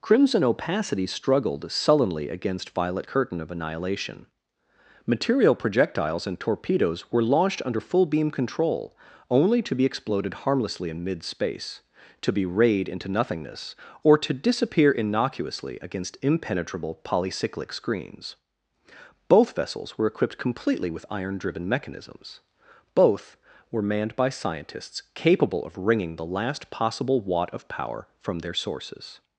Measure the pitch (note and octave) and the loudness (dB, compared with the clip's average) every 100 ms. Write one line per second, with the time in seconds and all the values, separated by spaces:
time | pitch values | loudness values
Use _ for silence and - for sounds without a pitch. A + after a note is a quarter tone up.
0 | - A3+ C#4 F#3 C3 A2 - G3 G3+ G2 | 6 6 8 6 4 2 -2 -2 -2 -2
1 | F#2 - - C3+ G#2+ C#2+ E2 - - D3+ | -2 -2 2 2 2 -4 -6 0 4 4
2 | G#2+ D#2 D2 F#2 G2+ F#2 - - F2+ F#2 | 4 0 -6 -4 -2 -4 -4 -2 -2 -2
3 | - C3+ B2+ F2 D#2+ E2+ D#2+ D#2+ F#2 G2 | -2 -2 -2 -4 -6 -6 -6 -4 -4 -4
4 | - G1+ - _ _ _ _ _ _ _ | -6 -12 -20 _ _ _ _ _ _ _
5 | - A#2 - C4+ G#3 A#2+ A#2 G2+ D3 - | -2 0 2 4 6 4 2 2 2 0
6 | D#2 E2 G2+ F2+ - G2+ - F#3 F2+ E2+ | -2 -2 -4 -6 -4 -4 0 0 0 -2
7 | - A#2+ A2+ C#3+ F#3+ - C3 A2 - F3+ | -2 0 2 2 2 -2 -4 -4 0 2
8 | F3 D3+ D3+ D3 A#2+ - D#3+ E2+ G1+ _ | 2 2 0 -2 -4 0 0 -2 -6 _
9 | - - _ B2 F3+ A#3+ - B2+ C3 - | -20 -20 _ 4 4 2 0 0 0 0
10 | - G2+ F#2+ F2 - C#3 G#2 - F2 E2 | -2 -2 -2 -4 0 0 0 -4 -6 -4
11 | F2 F2 - - F#2+ G1+ - - _ _ | -4 -6 -8 -4 -4 -4 -12 -16 _ _
12 | - _ - G2+ F#2 F#2 A#2 G2+ F2+ F#2 | -20 _ -2 0 0 4 4 4 0 -6
13 | F#2+ G2+ B2+ E2 C#2 - - - - - | -2 -2 -2 -4 -8 -14 -16 -16 -20 2
14 | D#3 D3+ - C3 A#3 B3 - - D3 B2 | 6 6 6 0 0 0 0 4 4 4
15 | G#2+ G#2+ C3 - C#2+ - C2+ B1 F2 G2 | 0 0 0 -2 -8 -6 -10 -10 -8 -8
16 | F2+ - C3+ D#3+ - F#2+ E2 F2+ D#2+ D#2+ | -8 -4 0 0 0 -4 -4 -6 -6 -8
17 | - F#2+ F#2 - A2+ - C2+ - - G2+ | -2 -2 -2 -4 -6 -6 -10 -8 -4 -6
18 | G1+ - - - _ _ _ _ _ - | -6 -14 -18 -18 _ _ _ _ _ -20
19 | - _ _ F#3+ B3 - - - - - | -20 _ _ 8 8 0 -4 -6 -10 -2
20 | A2 - B2 - C3 A#2+ - G#3+ F2+ E2 | -2 0 -2 0 -4 -2 -2 -2 -2 -6
21 | - G2+ F#2+ G2 F#2 E2 F2+ C3 - - | -8 -6 -4 -4 -6 -6 -2 -2 -4 -14
22 | - - - - _ _ _ - _ - | -16 -20 -20 -20 _ _ _ -20 _ 4
23 | E3 G2 - _ _ - _ A2+ G2+ G#2 | 4 4 -8 _ _ -20 _ -4 -2 -2
24 | G#2+ - C3 - - D#2 - - - - | -2 0 -2 0 -6 -6 -8 -14 -12 -14
25 | _ - E3 F#3 F#2+ F#2 - G2 F#2+ A2+ | _ 0 2 4 2 0 -6 -2 0 0
26 | E2+ D#2+ E2 F#2 A#2 D3 - - A2+ - | 0 -6 -6 -4 -4 -6 -12 -4 -2 -2
27 | B2 C3 G2 F2 F2 - _ - A#1+ A1+ | 0 0 0 -2 -2 -8 _ -8 -6 -8
28 | - _ - F2 E2+ - - D2 - - | -12 _ -6 -6 -4 -6 -6 -8 -10 -16
29 | - - _ | -18 -20 _